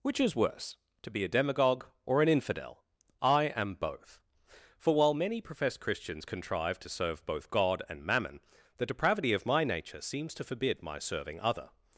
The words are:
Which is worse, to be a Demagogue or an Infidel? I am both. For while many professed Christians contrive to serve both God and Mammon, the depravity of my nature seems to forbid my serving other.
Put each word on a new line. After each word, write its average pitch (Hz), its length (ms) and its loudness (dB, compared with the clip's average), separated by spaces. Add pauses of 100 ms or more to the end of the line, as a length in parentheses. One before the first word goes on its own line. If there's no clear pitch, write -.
Which - 180 -2
is 254 160 4
worse, - 420 0 (260)
to - 80 -12
be 101 120 0
a 92 40 0
Demagogue 131 580 2 (220)
or 139 160 4
an 156 40 6
Infidel? 71 560 0 (380)
I 143 240 4 (100)
am 101 200 -2
both. - 440 -6 (600)
For 160 160 2
while 151 180 4
many 202 280 -2
professed - 380 -4
Christians 87 460 -6
contrive 90 540 -4
to - 100 -14
serve 82 380 -4
both 78 240 -6
God 92 360 2
and 71 160 -12
Mammon, 85 360 -2 (380)
the 123 100 -2
depravity 160 440 0
of 101 140 0
my 143 180 2
nature 85 380 -4
seems 151 340 -8
to - 80 -10
forbid 127 420 -2
my 76 160 -8
serving 78 420 -6
other. 98 300 -2 (260)